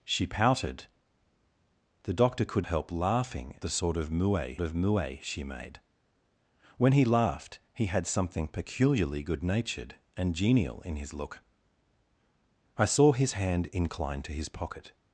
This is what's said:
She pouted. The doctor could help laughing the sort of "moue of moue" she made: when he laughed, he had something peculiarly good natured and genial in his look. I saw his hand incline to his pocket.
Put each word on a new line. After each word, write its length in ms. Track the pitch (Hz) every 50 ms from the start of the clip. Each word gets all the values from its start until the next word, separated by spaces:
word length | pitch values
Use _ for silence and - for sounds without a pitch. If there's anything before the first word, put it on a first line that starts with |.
| _
She 220 | - - - 98
pouted. 600 | - - - 107 123 131 - - 73 65 - - _ _ _ _ _ _ _ _ _ _ _ _ _ _ _ _ _ _ _ _ _ _ _ -
The 100 | - 92
doctor 320 | 92 120 123 - - 110
could 200 | - - 104 85
help 260 | - 90 78 76 -
laughing 680 | 85 82 87 95 110 123 123 - - 69 62 65 - -
the 80 | - 85
sort 260 | - - 92 85 80
of 140 | 82 78 76
"moue 480 | 80 82 92 101 101 85 67 62 65 82
of 140 | 87 80 80
moue" 460 | 85 90 101 107 101 78 67 65 65
she 220 | - - - -
made: 360 | 69 69 65 60 60 64 67 - _ _ _ _ _ _ _ _ _ _ _ _ _ _ _ _ _ - -
when 160 | - 123 131
he 120 | 135 143 131
laughed, 540 | 113 117 117 117 95 69 69 - - - - _ _
he 120 | _ - 113
had 220 | 92 92 98 85
something 400 | - - 104 92 85 - - 80
peculiarly 760 | 78 - 87 85 - - - 127 139 143 113 85 71 71 73
good 200 | 73 80 82 69
natured 540 | 78 90 98 113 117 - - 71 60 69 - _ _ _ _
and 180 | - 92 92 85
genial 460 | 80 98 110 127 127 87 64 57 -
in 160 | - 87 78
his 160 | 73 73 69
look. 280 | 76 73 73 - - - _ _ _ _ _ _ _ _ _ _ _ _ _ _ _ _ _ _ _ _ _ _ _ _ _ _ _
I 80 | - 110
saw 280 | 101 - - 143 151
his 200 | 139 120 135 123
hand 340 | - 101 98 92 87 87 85
incline 560 | - - 90 87 80 - - 76 69 71 69
to 100 | 71 -
his 160 | 73 76 76 -
pocket. 440 | - - 85 - - 76 - - _ _ _ _